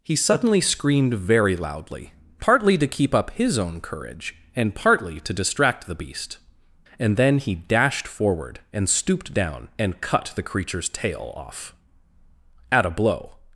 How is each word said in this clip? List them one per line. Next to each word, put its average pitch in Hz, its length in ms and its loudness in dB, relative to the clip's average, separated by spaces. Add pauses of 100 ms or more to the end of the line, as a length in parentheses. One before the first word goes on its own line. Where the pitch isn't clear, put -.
He 160 120 -2
suddenly 220 460 4
screamed 139 520 2
very 101 420 4
loudly, 78 580 -10 (260)
partly 214 380 4
to 147 100 4
keep 139 260 0
up 110 180 0
his 226 260 0
own 85 240 -4
courage, 67 540 -12 (200)
and 107 200 0
partly 87 460 0
to - 120 -8
distract 110 540 -2
the 87 80 -8
beast, - 440 -12 (580)
and 107 200 2
then 135 200 4
he 113 180 -2
dashed 113 520 0
forward, 82 520 -2 (140)
and 101 160 0
stooped - 440 0
down 76 440 -4
and 98 240 -2
cut - 340 -2
the 95 80 -4
creature's - 460 -4
tail 71 460 -6
off - 400 -14 (960)
at 123 140 4
a 85 60 0
blow! 107 460 -2 (180)